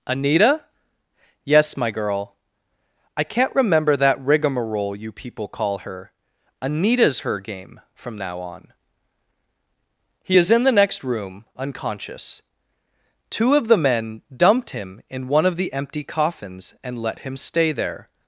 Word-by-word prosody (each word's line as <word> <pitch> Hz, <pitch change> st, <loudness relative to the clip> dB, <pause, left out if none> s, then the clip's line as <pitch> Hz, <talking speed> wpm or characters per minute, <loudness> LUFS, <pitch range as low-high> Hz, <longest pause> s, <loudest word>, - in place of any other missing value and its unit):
"Anita?" 160 Hz, -, +3 dB, 0.8 s
"Yes, 150 Hz, 0 st, +5 dB
my 120 Hz, -4 st, -1 dB
girl. 100 Hz, -2 st, -4 dB, 0.8 s
I -, -, +2 dB
can't 255 Hz, +3 st, 0 dB
remember 160 Hz, -, +3 dB
that 135 Hz, 0 st, +3 dB
rigmarole 125 Hz, -8 st, 0 dB
you 110 Hz, +2 st, -10 dB
people 110 Hz, -2 st, -10 dB
call 100 Hz, -1 st, -4 dB
her. 95 Hz, 0 st, -12 dB, 0.5 s
Anita's 155 Hz, -, +2 dB
her 100 Hz, -, -3 dB
game 95 Hz, -2 st, -12 dB
from 115 Hz, -3 st, -11 dB
now 90 Hz, -3 st, -7 dB
on." 90 Hz, -1 st, -12 dB, 1.5 s
"He 185 Hz, 0 st, +4 dB
is 180 Hz, +3 st, +7 dB
in 235 Hz, +1 st, +6 dB
the 265 Hz, 0 st, +4 dB
next 200 Hz, -6 st, +4 dB
room, 105 Hz, -4 st, -6 dB
unconscious. 130 Hz, -6 st, -7 dB, 0.9 s
Two 245 Hz, +6 st, +2 dB
of 285 Hz, -6 st, +2 dB
the 230 Hz, -, +8 dB
men 115 Hz, -, -1 dB
dumped 210 Hz, -, +4 dB
him 95 Hz, +1 st, -10 dB
in 130 Hz, -1 st, -7 dB
one 150 Hz, +4 st, +3 dB
of 185 Hz, -2 st, +2 dB
the 185 Hz, -4 st, -3 dB
empty 140 Hz, +2 st, -5 dB
coffins 105 Hz, -, -4 dB
and 125 Hz, -2 st, -7 dB
let 115 Hz, -1 st, -5 dB
him 135 Hz, 0 st, -8 dB
stay 160 Hz, +3 st, +2 dB
there." 125 Hz, -, -6 dB
135 Hz, 140 wpm, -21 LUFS, 105-165 Hz, 1.5 s, the